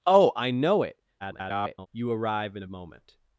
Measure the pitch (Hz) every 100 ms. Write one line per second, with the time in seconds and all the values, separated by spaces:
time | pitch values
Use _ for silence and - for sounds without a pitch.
0 | - 196 156 - 123 123 151 208 92 -
1 | _ _ 98 95 95 101 101 - 92 113
2 | 120 113 110 107 107 101 92 92 87 62
3 | _ _ _